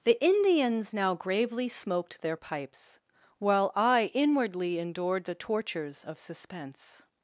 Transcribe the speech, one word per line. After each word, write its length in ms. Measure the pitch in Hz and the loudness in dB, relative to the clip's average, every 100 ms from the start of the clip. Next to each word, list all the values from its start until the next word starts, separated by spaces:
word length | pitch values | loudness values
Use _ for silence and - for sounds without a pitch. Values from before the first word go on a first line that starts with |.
"The 160 | 233 233 | 4 4
Indians 760 | 330 415 403 330 254 226 208 | 4 4 4 4 4 0 -2
now 180 | 214 190 | 0 0
gravely 540 | 180 185 196 240 233 254 | 0 -2 0 0 -2 -6
smoked 540 | - - 175 175 - | -6 -2 -2 -2 -6
their 140 | 160 | -4
pipes, 640 | 160 - 151 139 - - - _ _ _ _ | -4 -6 -8 -8 -14 -20 -20 _ _ _ _
while 320 | 202 196 196 202 | 2 2 2 2
I 340 | 233 247 214 | 4 4 2
inwardly 640 | 262 294 285 226 180 175 170 | 2 2 2 0 -2 -2 -2
endured 480 | 170 165 180 185 180 | -4 -4 -2 -2 -4
the 100 | 170 | -8
tortures 720 | - 214 220 170 147 139 - | -4 -4 -2 -6 -8 -10 -14
of 120 | 156 | -14
suspense. 880 | - 160 - 180 139 139 - - _ _ | -12 -14 -12 -12 -14 -16 -20 -20 _ _